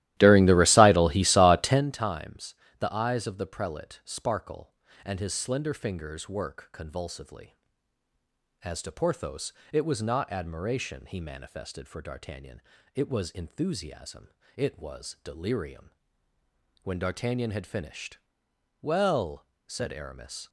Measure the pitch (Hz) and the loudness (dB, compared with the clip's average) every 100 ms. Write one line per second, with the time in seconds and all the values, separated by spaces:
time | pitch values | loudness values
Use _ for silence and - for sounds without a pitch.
0 | _ _ 101 101 92 90 85 - 107 87 | _ _ 10 10 10 8 8 10 10 10
1 | 85 95 92 98 90 85 - 135 143 - | 4 2 2 8 8 8 4 0 0 -4
2 | 107 80 - - - _ _ _ - 104 | -6 -6 -12 -16 -20 _ _ _ -6 -2
3 | 120 123 113 95 95 - 95 76 - - | -2 -2 -6 -8 -8 -6 -8 -8 -14 -20
4 | - - 127 104 - 82 - _ _ - | -14 -6 -4 -4 -6 -16 -16 _ _ -18
5 | 101 95 101 - - 131 151 - 117 90 | -10 -6 -4 -6 -4 -4 -4 -6 -6 -8
6 | 78 78 - 101 78 - - - 80 87 | -10 -12 -10 -8 -8 -10 -20 -14 -10 -8
7 | 87 - - - - _ _ _ _ _ | -10 -12 -16 -18 -20 _ _ _ _ _
8 | _ _ _ _ _ _ 90 82 - - | _ _ _ _ _ _ -10 -8 -10 -4
9 | 170 - 76 67 - _ - 151 156 117 | -2 -2 -8 -8 -12 _ -4 -2 -2 -2
10 | 110 127 - 92 82 80 101 131 - 67 | -2 -2 -4 -8 -8 -8 -6 -6 -6 -12
11 | 65 95 78 69 64 - - - 76 82 | -12 -10 -10 -14 -14 -14 -14 -14 -14 -14
12 | 76 65 - 67 65 62 _ _ _ - | -12 -14 -14 -16 -16 -20 _ _ _ -8
13 | 143 120 87 92 82 - 190 170 71 - | -4 -4 -4 -8 -12 -6 -4 -4 -10 -14
14 | 64 - - _ _ - 139 - 78 65 | -18 -18 -20 _ _ -6 -6 -6 -14 -12
15 | - - - 73 92 123 73 64 - _ | -16 -16 -16 -10 -6 -4 -6 -14 -20 _
16 | _ _ _ _ _ _ _ _ - 90 | _ _ _ _ _ _ _ _ -8 -4
17 | 92 - 120 123 117 98 92 107 71 - | -4 -4 -4 -2 -2 -4 -6 -8 -8 -14
18 | - - _ _ _ _ _ _ 131 170 | -16 -18 _ _ _ _ _ _ -4 0
19 | 202 147 87 71 _ _ _ - 123 67 | 2 0 -2 -8 _ _ _ -8 -8 -8
20 | 69 65 58 - - | -12 -14 -16 -16 -16